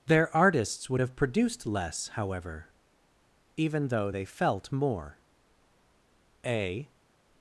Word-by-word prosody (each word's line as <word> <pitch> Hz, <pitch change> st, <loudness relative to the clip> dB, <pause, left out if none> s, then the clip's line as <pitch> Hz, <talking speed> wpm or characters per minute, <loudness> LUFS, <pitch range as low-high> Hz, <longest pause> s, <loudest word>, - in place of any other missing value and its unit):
Their 160 Hz, 0 st, +6 dB
artists 190 Hz, -2 st, +4 dB
would 130 Hz, 0 st, +1 dB
have 130 Hz, 0 st, -1 dB
produced 225 Hz, -, +1 dB
less 85 Hz, -7 st, -3 dB
however, 90 Hz, -6 st, -7 dB, 0.9 s
even 155 Hz, -3 st, 0 dB
though 105 Hz, -5 st, 0 dB
they 100 Hz, -1 st, -5 dB
felt 95 Hz, +2 st, -1 dB
more. 125 Hz, -, -2 dB, 1.2 s
A 115 Hz, +2 st, -3 dB
120 Hz, 105 wpm, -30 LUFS, 95-145 Hz, 1.2 s, Their